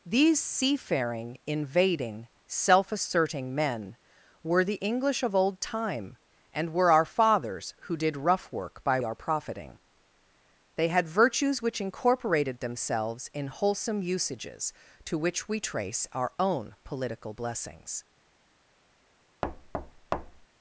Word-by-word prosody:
These 290 - +6
seafaring, 125 - 0
invading, 150 - 0 0.2
self 190 +1 +5
asserting 160 -10 0
men 125 -9 -2 0.4
were 175 +3 +3
the 205 0 -2
English 255 +6 0
of 235 -5 -1
old 190 0 +3
time, 210 - -4 0.4
and 160 +1 -2
were 180 +1 +5
our 160 0 +8
fathers 220 +2 +2
who 170 - -4
did 155 -1 0
rough 175 +7 +2
work - - -8
by 130 -2 +3
are 115 -1 -3
profiting. 155 +5 -5 1.0
They 165 +1 +2
had 180 0 +3
virtues 235 - +4
which 230 -2 -1
incorporated 180 - +1
themselves 115 -1 -3
in 145 -1 -4
wholesome 205 - -1
usages 175 - -3 0.3
to 165 - -3
which 175 +2 -1
we 215 0 -2
trace 105 - -2
our 125 -1 -2
own 185 -1 0
political 120 -6 -7
blessings. 120 0 -6
165 Hz, 115 wpm, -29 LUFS, 130-200 Hz, 1.0 s, our